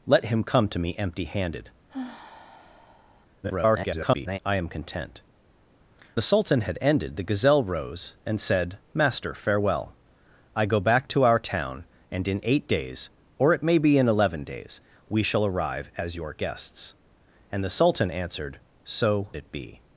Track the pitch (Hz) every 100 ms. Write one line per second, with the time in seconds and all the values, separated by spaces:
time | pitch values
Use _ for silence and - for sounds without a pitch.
0 | - 139 104 113 101 131 104 92 87 95
1 | 98 90 82 104 90 65 - _ _ 262
2 | 247 - - - - - - - - _
3 | _ _ _ _ 95 90 110 107 92 82
4 | - 98 78 95 98 98 82 80 - 87
5 | - - _ _ _ _ _ _ _ _
6 | - - - 208 - 135 98 82 135 147
7 | 73 73 92 101 131 147 98 85 64 80
8 | - - - 107 - 95 87 98 _ 156
9 | 147 - 85 71 - 104 101 78 50 -
10 | _ _ _ _ _ 110 107 107 95 123
11 | - 143 123 117 - 92 67 65 - _
12 | _ 92 95 98 104 143 - 90 64 65
13 | - _ _ - 139 170 160 170 147 139
14 | 123 107 98 80 69 64 50 - _ _
15 | _ 107 101 110 104 90 76 67 69 -
16 | 87 85 78 73 90 - - - - -
17 | _ _ _ _ _ 101 95 - 165 -
18 | 98 80 87 - 71 69 _ _ - -
19 | 110 104 98 78 - 73 58 52 _